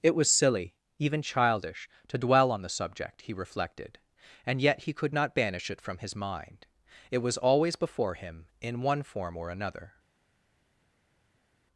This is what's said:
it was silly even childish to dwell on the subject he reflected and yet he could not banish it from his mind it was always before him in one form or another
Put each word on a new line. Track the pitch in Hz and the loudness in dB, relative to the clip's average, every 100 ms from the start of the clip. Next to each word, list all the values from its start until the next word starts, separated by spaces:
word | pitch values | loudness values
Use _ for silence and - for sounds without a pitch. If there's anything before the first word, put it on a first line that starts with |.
it | 160 | 4
was | 170 147 | 4 4
silly | - 139 110 87 _ _ _ | 6 4 2 -4 _ _ _
even | 143 151 | -2 0
childish | 143 131 120 107 87 - - _ - | -2 2 2 2 -4 -12 -16 _ -8
to | 127 | -2
dwell | 123 131 131 | 4 6 6
on | 107 | 2
the | 90 | -4
subject | - 90 - - - | -6 -6 -6 -10 -10
he | - | -12
reflected | 95 90 104 87 - - - _ _ - - - | -8 -8 -6 -6 -8 -16 -16 _ _ -20 -10 -4
and | 131 | 2
yet | 139 143 | 2 2
he | - | -4
could | 143 151 | -4 -2
not | 147 147 - | -2 -2 0
banish | 107 90 - | 0 -2 -8
it | 98 | -10
from | - 90 | -10 -10
his | 98 104 | -10 -8
mind | 98 87 - - - _ _ - - | -8 -8 -12 -20 -20 _ _ -20 -4
it | 123 | -2
was | 120 - | -2 2
always | 127 143 165 - | 4 6 4 0
before | 170 - 107 | -4 0 -2
him | 87 90 82 82 _ | -2 -12 -14 -18 _
in | 117 120 | -8 -2
one | 135 143 | 0 0
form | 139 104 90 85 | -2 -6 -6 -6
or | 85 | -6
another | 90 101 - 107 _ _ _ _ _ _ _ _ _ _ _ _ _ _ _ _ _ _ | -4 -6 -8 -16 _ _ _ _ _ _ _ _ _ _ _ _ _ _ _ _ _ _